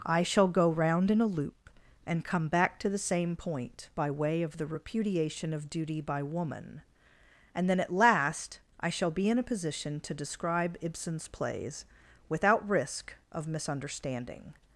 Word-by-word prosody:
I 165 Hz, +1 st, +3 dB
shall 190 Hz, +3 st, +6 dB
go 180 Hz, -1 st, +5 dB
round 165 Hz, +4 st, +4 dB
in 215 Hz, +1 st, +5 dB
a 230 Hz, -, +5 dB
loop, 155 Hz, -9 st, -5 dB, 0.4 s
and 165 Hz, -1 st, -1 dB
come 175 Hz, -4 st, 0 dB
back 175 Hz, +4 st, +3 dB
to 210 Hz, -, 0 dB
the 200 Hz, -, -1 dB
same 175 Hz, -4 st, 0 dB
point 155 Hz, -8 st, -7 dB
by 150 Hz, -3 st, -1 dB
way 150 Hz, +3 st, 0 dB
of 165 Hz, -1 st, -4 dB
the 155 Hz, -, -3 dB
repudiation 160 Hz, -1 st, -2 dB
of 150 Hz, -1 st, -7 dB
duty 160 Hz, 0 st, -4 dB
by 145 Hz, -1 st, -3 dB
Woman; 155 Hz, -1 st, -6 dB, 0.7 s
and 175 Hz, +2 st, 0 dB
then 185 Hz, 0 st, +4 dB
at 180 Hz, -, -3 dB
last 185 Hz, -8 st, +5 dB, 0.2 s
I 170 Hz, -, -1 dB
shall 170 Hz, 0 st, 0 dB
be 190 Hz, +5 st, 0 dB
in 230 Hz, +3 st, +4 dB
a 255 Hz, -, -2 dB
position 155 Hz, -, -3 dB
to 165 Hz, -, -7 dB
describe 170 Hz, +4 st, -2 dB
Ibsen's 165 Hz, -1 st, -5 dB
plays -, -, -6 dB, 0.4 s
without 205 Hz, +6 st, +4 dB
risk 195 Hz, -, -1 dB, 0.2 s
of 165 Hz, -2 st, -6 dB
misunderstanding. 145 Hz, -5 st, -6 dB
165 Hz, 165 wpm, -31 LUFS, 155-185 Hz, 0.7 s, shall